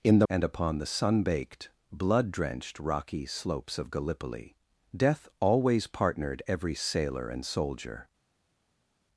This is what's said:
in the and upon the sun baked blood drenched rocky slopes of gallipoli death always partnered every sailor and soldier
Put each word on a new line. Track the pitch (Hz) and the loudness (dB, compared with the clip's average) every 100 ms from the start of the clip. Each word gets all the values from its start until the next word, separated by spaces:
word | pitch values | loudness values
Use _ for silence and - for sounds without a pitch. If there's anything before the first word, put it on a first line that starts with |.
in | 113 107 | 8 8
the | 107 | 8
and | 92 | 4
upon | 82 - 82 78 | 0 0 -2 -2
the | |
sun | 73 - 104 110 | -4 -2 2 2
baked | 92 78 65 - - _ _ | 2 -2 -4 -14 -20 _ _
blood | 78 92 113 110 | -4 2 2 2
drenched | 92 76 64 - - | -2 -4 -4 -10 -8
rocky | 76 76 - 82 | -2 -2 -4 -8
slopes | 67 - 95 71 - - | -8 -6 -4 -4 -6 -10
of | 65 | -6
gallipoli | - 73 78 64 58 55 _ _ _ _ | -4 -4 -6 -8 -10 -12 _ _ _ _
death | 95 135 151 - _ | 0 0 0 -8 _
always | 95 123 127 117 - | 4 4 4 2 0
partnered | - 95 - 73 65 - | 0 0 2 -4 -4 -4
every | 90 85 | -2 -2
sailor | 73 - 85 73 64 60 | -4 -2 0 -2 -4 -6
and | 64 | -8
soldier | 65 - 71 64 62 57 - _ _ _ _ _ _ _ _ _ _ | -6 -4 -4 -4 -10 -12 -16 _ _ _ _ _ _ _ _ _ _